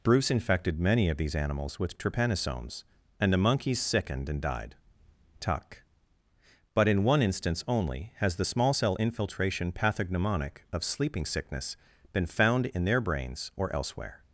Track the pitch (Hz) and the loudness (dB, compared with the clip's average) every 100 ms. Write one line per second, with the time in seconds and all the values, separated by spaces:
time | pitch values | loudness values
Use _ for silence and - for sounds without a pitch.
0 | 110 127 135 127 - 92 92 80 90 117 | 6 4 4 0 2 0 0 0 2 4
1 | 90 76 76 76 73 71 71 - 90 - | 2 2 -2 -2 -2 -4 -6 -4 -6 -2
2 | 101 - 120 95 - 62 60 - - _ | -4 -2 0 0 -2 -6 -8 -14 -16 _
3 | _ _ 98 95 101 131 - 120 - 110 | _ _ 2 4 4 2 0 -2 0 0
4 | - 67 69 73 71 60 53 - _ _ | 0 -6 -4 -4 -2 -4 -8 -16 _ _
5 | - _ _ _ - 80 - - _ _ | -20 _ _ _ -4 -4 -6 -20 _ _
6 | _ _ _ _ _ _ _ - 107 101 | _ _ _ _ _ _ _ 2 4 4
7 | 107 147 107 92 - 82 - 120 80 65 | 4 4 4 0 -2 -2 -2 0 0 -4
8 | 95 - 101 85 92 123 127 139 110 95 | -10 -2 -2 0 -2 0 0 2 0 0
9 | 110 113 101 - 95 - 87 - 107 - | -2 -2 -6 -2 -2 -2 -4 0 0 0
10 | 90 90 101 92 71 - _ 85 - - | -2 0 0 0 -4 -10 _ -6 -4 -4
11 | 143 95 73 78 - 69 - - _ _ | -4 -4 -4 -4 -4 -8 -8 -12 _ _
12 | - 101 85 - 110 123 120 90 90 123 | -6 -2 -2 2 4 4 0 0 2 2
13 | 101 71 65 64 - - 95 73 67 - | 0 -2 -4 -8 -12 -4 -2 -2 -6 -8
14 | 55 - _ | -12 -14 _